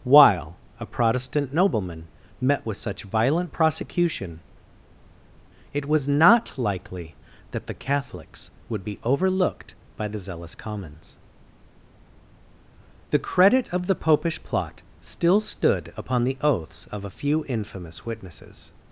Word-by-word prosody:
While 100 - +7 0.2
a 120 - -6
Protestant 130 +4 0
nobleman 95 - 0 0.3
met 135 +3 +1
with 110 -3 -3
such 105 -3 -3
violent 130 - +1
prosecution, 160 - 0 1.3
it 145 0 -2
was 150 -2 +1
not 170 - +5
likely 90 -7 -4 0.4
that - - -5
the - - -4
Catholics 140 +1 -4 0.2
would 110 -4 -3
be 105 +1 -6
overlooked 185 +9 0 0.2
by 105 - -3
the 105 +1 -5
zealous 85 -4 -8
commons. 95 -8 -9 1.9
The - - +3
credit 205 +8 +4
of 180 0 -1
the 195 - +3
Popish 160 0 +1
plot - - -4 0.2
still 180 +5 +2
stood 215 - 0
upon 125 -2 0
the 130 +1 -1
oaths 130 - -1
of 105 -1 -7
a 100 - -6
few 145 +9 -1
infamous 95 -9 -6
witnesses. 110 -7 -9
125 Hz, 125 wpm, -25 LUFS, 100-155 Hz, 1.9 s, While